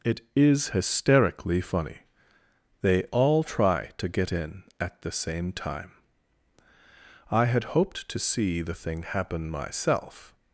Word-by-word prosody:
It 115 0 -1
is 140 0 +5
hysterically 95 -3 +3
funny; 90 -4 -4 0.8
they 95 -1 +3
all 145 +6 +4
try 95 - +1
to - - -3
get 90 +1 -2
in 85 +2 -5 0.2
at - - -6
the - - -7
same 85 +3 -3
time." - - -8 1.4
I 115 +3 +4
had 120 +2 -1
hoped 185 +3 +1
to - - -5
see 90 -7 0
the 85 0 -6
thing 80 0 -7
happen 85 -4 -5
myself. 70 -4 -3
95 Hz, 130 wpm, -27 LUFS, 85-120 Hz, 1.4 s, is